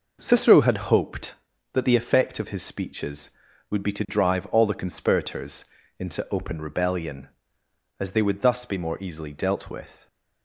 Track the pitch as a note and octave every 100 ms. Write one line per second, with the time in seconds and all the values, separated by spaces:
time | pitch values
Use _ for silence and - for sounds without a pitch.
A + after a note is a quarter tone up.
0 | _ _ - A#3+ - F3+ A#2 G#2+ - G#2+
1 | D#2+ - - - _ _ _ C3 B2+ A#2
2 | - C3 B2+ - G2+ F#2+ - - F#2 -
3 | D2+ D2 - _ _ _ _ G#2 G2+ G2+
4 | G#2+ G#2 F#2 F#2 - A2+ G#2+ - F#2 -
5 | - F#2 - C2+ C#2 - - _ _ _
6 | F#2 - - G2 - D#2+ D#2 F2 F2+ F2+
7 | D#2+ C#2 C#2 _ _ _ _ _ _ _
8 | F#2+ A2 G#2 G2 B2 A#2+ - F#2+ E2 D#2+
9 | F#2+ D#2+ D#2 D2 F#2 G2 - - - -
10 | _ _ _ _